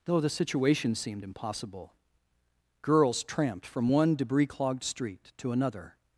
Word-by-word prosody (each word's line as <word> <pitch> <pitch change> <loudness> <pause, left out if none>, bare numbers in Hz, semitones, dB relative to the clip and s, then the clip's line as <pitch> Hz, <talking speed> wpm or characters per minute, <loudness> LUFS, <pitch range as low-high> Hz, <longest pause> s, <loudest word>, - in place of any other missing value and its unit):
Though 175 -1 +2
the 150 -1 +1
situation 145 -7 +1
seemed 105 -3 -6
impossible, 100 -1 -9 0.9
girls 140 -6 +4
tramped 130 - -3
from 125 -1 0
one 155 +4 +5
debris 140 0 +2
clogged 130 -2 -3
street 110 -9 -6
to 125 - -4
another. 130 +1 -3
130 Hz, 135 wpm, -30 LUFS, 115-150 Hz, 0.9 s, one